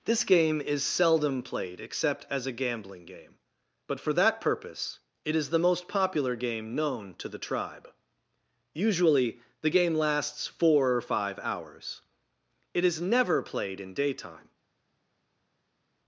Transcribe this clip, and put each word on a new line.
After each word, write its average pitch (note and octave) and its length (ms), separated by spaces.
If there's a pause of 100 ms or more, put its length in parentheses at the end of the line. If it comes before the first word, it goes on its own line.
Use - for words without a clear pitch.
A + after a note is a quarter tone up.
This A3+ 180
game D#3+ 380
is C#3+ 220
seldom D3 600
played F#2+ 360
except C3 500
as C3+ 180
a C3 40
gambling A2+ 540
game, E2+ 300 (500)
but C3+ 140
for D3+ 140
that G3+ 280
purpose - 580 (260)
it D#3 100
is C#3+ 160
the E3 80
most F3 280
popular E3+ 480
game A2+ 380
known B2 460
to G#2+ 100
the G2+ 80
tribe. G2 500 (880)
Usually D#3 680 (220)
the D#3 80
game E3+ 260
lasts D3+ 540
four D3 440
or B2 100
five G2+ 380
hours. E2 600 (720)
It F3 120
is D#3+ 160
never F#3 400
played G2 400
in F#2 120
daytime. C3 560 (1600)